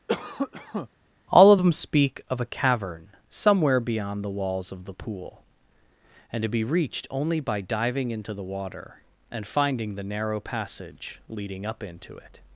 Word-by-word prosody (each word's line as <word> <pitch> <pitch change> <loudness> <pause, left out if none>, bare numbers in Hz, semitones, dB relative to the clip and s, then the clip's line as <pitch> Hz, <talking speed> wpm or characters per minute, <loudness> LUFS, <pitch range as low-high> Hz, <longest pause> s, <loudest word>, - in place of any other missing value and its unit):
All 195 +3 +12
of 200 - +7
them 180 -2 +4
speak 140 -3 +2
of 130 - -2
a 125 - -1
cavern 100 -10 -1 0.2
somewhere 155 -12 +4
beyond 105 -4 -4
the 100 - -4
walls 95 -2 -4
of 90 -1 -12
the 95 - -11
pool, 95 -1 -10 0.9
and 115 - -3
to 110 - 0
be 110 0 -1
reached 155 +4 -1
only 155 +4 -1
by 110 -7 -2
diving 120 +6 -2
into 110 -1 -6
the 100 -2 -8
water 95 0 -8 0.3
and 110 -3 -7
finding 120 -4 -1
the 100 - -7
narrow 105 +2 -3
passage - - -8
leading 100 -2 -8
up 110 0 -6
into 85 -4 -12
it. - - -20
110 Hz, 160 wpm, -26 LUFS, 100-130 Hz, 0.9 s, All